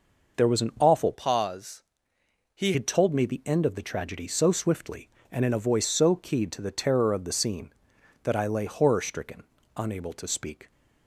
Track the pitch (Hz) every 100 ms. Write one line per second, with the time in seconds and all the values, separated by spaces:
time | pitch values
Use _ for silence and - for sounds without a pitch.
0 | _ _ _ - 120 117 117 - 151 160
1 | 98 - 135 120 101 92 101 - _ _
2 | _ _ _ _ _ _ 196 160 110 -
3 | 190 143 120 - - 156 156 98 - 98
4 | 85 82 87 - 160 185 - 160 - -
5 | - _ _ - 123 117 117 117 - -
6 | 160 180 - 135 98 - 101 - 139 131
7 | 113 101 87 - 120 92 - _ _ _
8 | _ _ - 110 107 107 104 - 151 104
9 | - - - - - _ _ - 110 98
10 | 85 - - - 78 - - _ _ _